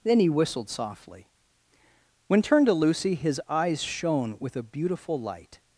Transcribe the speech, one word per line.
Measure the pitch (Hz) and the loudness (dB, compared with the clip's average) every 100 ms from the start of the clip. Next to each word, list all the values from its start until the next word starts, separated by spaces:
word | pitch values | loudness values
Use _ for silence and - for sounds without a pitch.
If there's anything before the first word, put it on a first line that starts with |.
Then | 220 233 | 2 4
he | 175 | 4
whistled | 147 160 131 104 | 2 0 -4 -10
softly. | - 110 104 - 92 _ _ _ _ _ _ _ _ _ _ _ | -8 -10 -10 -20 -20 _ _ _ _ _ _ _ _ _ _ _
When | 196 | 2
turned | - 302 262 | 6 4 6
to | |
Lucy | 170 156 165 196 | 4 2 2 -2
his | 165 151 131 - | -2 -2 -4 -4
eyes | 156 175 160 | -2 -2 -4
shone | - - 170 151 117 101 | -6 -6 -2 -2 -2 -6
with | 131 | -8
a | 131 | -8
beautiful | 113 139 175 185 - 151 | -10 -6 -4 -4 -6 -6
light. | 110 85 - - _ | -6 -10 -18 -20 _